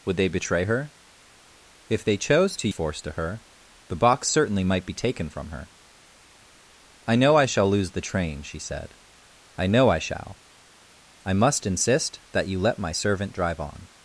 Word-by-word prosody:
Would 95 -2 -3
they 95 - +3
betray 85 0 -1
her? 130 +7 -2 1.0
If - - -1
they 105 -2 +1
chose 165 - +3
to 110 - -1
force 80 -6 -4
to 75 - -9
her, 85 +8 -7 0.4
the - - -7
box 120 +3 +4
certainly 105 -12 +2
might 95 -1 0
be - - -8
taken 80 -3 -4
from - - -12
her. - - -13 1.4
"I 115 - +4
know 140 +5 +6
I 145 -3 +7
shall 105 -5 +2
lose 100 -3 0
the - - -6
train," 80 -7 -4
she - - -12
said. - - -10 0.6
"I 90 - -1
know 125 +7 +6
I 85 - +4
shall. 80 - -8 0.9
I 95 - -2
must 120 +5 +3
insist 90 -3 +1
that - - -1
you 95 -1 -4
let 100 +5 +1
my 85 -7 -6
servant 100 +2 -2
drive 85 -3 -3
on." 75 - -11
100 Hz, 180 wpm, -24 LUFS, 90-115 Hz, 1.4 s, I